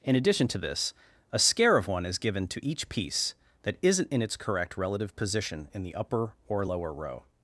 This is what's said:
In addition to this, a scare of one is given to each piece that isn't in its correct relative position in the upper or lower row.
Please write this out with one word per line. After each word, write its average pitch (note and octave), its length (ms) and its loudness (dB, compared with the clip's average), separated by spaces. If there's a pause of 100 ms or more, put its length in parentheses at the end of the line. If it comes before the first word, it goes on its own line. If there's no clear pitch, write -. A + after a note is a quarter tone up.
In C3 120 4
addition C3+ 340 4
to - 80 -4
this, D2+ 360 -4 (380)
a G#2+ 80 0
scare A3+ 380 6
of G2+ 100 2
one F2+ 180 -2
is F2+ 120 -4
given G2 320 -2
to - 160 -8
each D3+ 240 -4
piece - 460 -4 (280)
that G#2 180 -2
isn't F#3 300 2
in B2+ 100 2
its G#2+ 160 -4
correct F2+ 400 -2
relative G2+ 380 -2
position F#2+ 580 -4
in G2 100 -6
the F2+ 120 -8
upper A2+ 380 -2 (140)
or G2+ 180 0
lower F2 300 -4
row. C#2 300 -10 (200)